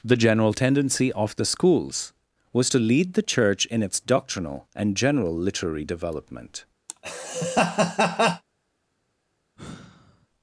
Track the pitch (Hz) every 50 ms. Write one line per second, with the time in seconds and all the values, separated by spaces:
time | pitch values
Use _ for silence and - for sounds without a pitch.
0 | - 113 123 120 113 113 110 110 110 107 104 - 131 131 139 143 139 131 - -
1 | 131 127 - 98 107 107 - - 110 - - - - 185 170 110 73 67 - -
2 | - - _ _ _ _ _ _ _ _ - 117 127 - - 131 113 110 120 147
3 | 175 185 180 220 208 - - 131 113 101 98 - - - 117 113 107 92 - -
4 | _ - 123 113 - - - 101 87 73 69 69 - _ _ - 104 104 98 95
5 | 113 135 147 135 101 85 82 82 90 98 - - - 85 78 76 76 73 87 82
6 | 87 85 80 71 - _ 64 60 60 - - - - _ _ _ _ - - _
7 | - - - - - - - 508 494 523 523 - 190 170 - - 185 - - -
8 | 220 - - - 220 208 170 - _ _ _ _ _ _ _ _ _ _ _ _
9 | _ _ _ _ _ _ _ _ _ _ _ - - - - - - - - -
10 | _ _ _ _ _ _ _ _